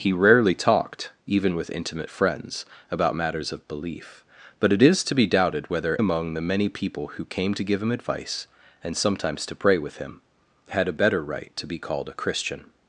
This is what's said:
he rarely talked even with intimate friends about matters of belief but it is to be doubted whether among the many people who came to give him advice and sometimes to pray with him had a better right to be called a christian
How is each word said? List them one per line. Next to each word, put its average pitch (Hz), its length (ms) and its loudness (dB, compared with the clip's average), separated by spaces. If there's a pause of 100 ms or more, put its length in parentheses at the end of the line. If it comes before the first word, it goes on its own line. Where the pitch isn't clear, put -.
he 95 120 2
rarely 101 420 8
talked - 560 0 (160)
even 98 260 2
with 82 160 -4
intimate 82 400 -8
friends - 560 -2 (240)
about 82 260 0
matters 80 360 -4
of 78 160 -10
belief 76 560 -10 (360)
but 101 140 4
it 98 80 4
is 170 220 6
to - 100 -4
be 127 140 4
doubted 85 420 0
whether 82 280 0
among 82 380 0
the 80 60 -4
many 98 280 0
people 87 480 -6
who 82 80 -8
came 98 300 -4
to 101 100 -4
give 98 180 0
him 113 80 -2
advice 78 560 -6 (380)
and 85 120 -6
sometimes 85 500 -2
to - 100 -10
pray 95 220 4
with 71 180 -8
him 69 240 -12 (480)
had 92 180 0
a 90 60 -2
better 85 320 2
right 73 320 -8
to 78 100 -10
be 76 140 -8
called 71 280 -6
a - 40 -12
christian - 540 -6 (220)